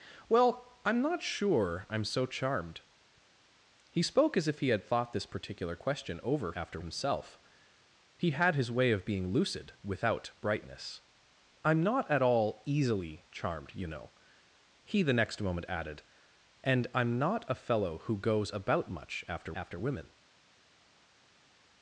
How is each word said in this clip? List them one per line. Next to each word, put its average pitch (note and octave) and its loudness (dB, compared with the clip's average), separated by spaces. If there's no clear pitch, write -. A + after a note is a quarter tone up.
"Well, A#3+ 4
I'm A#3 2
not E4 0
sure G#2 2
I'm A2 0
so C3 0
charmed." A#2 -4
He E3+ 0
spoke C#4 4
as D#3 2
if D3 -2
he C#3 2
had G#2+ 4
thought A#2+ 0
this - -2
particular F#2 -6
question F#2+ -6
over A#2+ -2
after E2+ -8
himself; - -6
he F3 2
had E3+ 2
his B2 0
way B2 4
of G2+ 0
being F#2 -2
lucid G2 -2
without G2 -2
brightness. - -6
"I'm D#3+ 4
not B3+ 0
at C#3 4
all A#2 4
easily A2 0
charmed, D#2 -6
you F#2 -4
know," C#2+ -10
he G3+ 2
the C#3 4
next A2 0
moment F2+ -2
added; D#2+ -6
"and B2+ 2
I'm A#2+ 0
not F#3 -2
a A#2+ 0
fellow G2 -2
who A2 -2
goes G#2+ 0
about B2 -2
much D2+ -8
after E2+ -8
after E2+ -8
women." F#2 -6